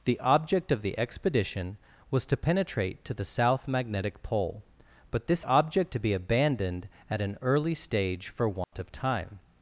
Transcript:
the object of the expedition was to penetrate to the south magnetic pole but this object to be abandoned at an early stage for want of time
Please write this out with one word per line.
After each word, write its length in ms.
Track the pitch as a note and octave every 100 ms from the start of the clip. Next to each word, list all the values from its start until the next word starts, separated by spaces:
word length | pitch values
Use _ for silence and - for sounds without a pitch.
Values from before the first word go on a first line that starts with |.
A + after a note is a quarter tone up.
the 140 | - A#2+
object 520 | B2 D3+ D#3 F#3 -
of 100 | A#2+
the 160 | G2+ -
expedition 800 | A#2+ - F#3+ C3+ F#2+ - F#2 G#2 - - -
was 160 | C3
to 120 | - -
penetrate 680 | D#3 F#3 F#3 - F#2+ -
to 80 | -
the 120 | A#2
south 420 | G2+ - B2 C3 -
magnetic 560 | C3 A#2+ G2+ G2+ -
pole 400 | - A2 F2 G#2+ - - - - -
but 160 | - -
this 180 | E3+
object 520 | - C3+ D#3 F#3+ E3+
to 80 | A#2
be 140 | G#2+
abandoned 760 | F#2+ F2+ A#2 D3+ A#2+ F#2 F2+ G2 - -
at 120 | G#2+
an 160 | G2+ G2+
early 320 | B2+ C#3+ D#3
stage 540 | D#3+ - G#2+ F#2+ F#2 -
for 200 | - A#2
want 300 | F#2 F2+ -
of 140 | F2+
time 480 | - C3 A2+ E2 G2+ - _